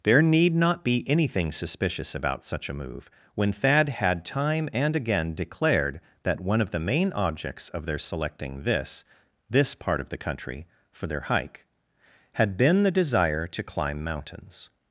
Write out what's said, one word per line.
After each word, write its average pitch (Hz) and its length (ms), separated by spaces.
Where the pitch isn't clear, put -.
There 123 200
need 165 320
not 170 280
be 123 240
anything 131 440
suspicious - 640
about 69 280
such - 260
a 78 40
move, 64 360
when 101 160
Thad 147 380
had 92 360
time 151 480
and 151 220
again 95 400
declared 82 640
that 87 180
one 101 200
of 95 100
the 85 80
main 139 340
objects 80 560
of 80 160
their 78 140
selecting 73 640
this 82 420
this 135 260
part 80 240
of 69 100
the - 80
country 67 480
for - 160
their 76 140
hike, - 440
had 104 220
been 160 280
the 196 80
desire 98 540
to - 160
climb 76 400
mountains. 78 720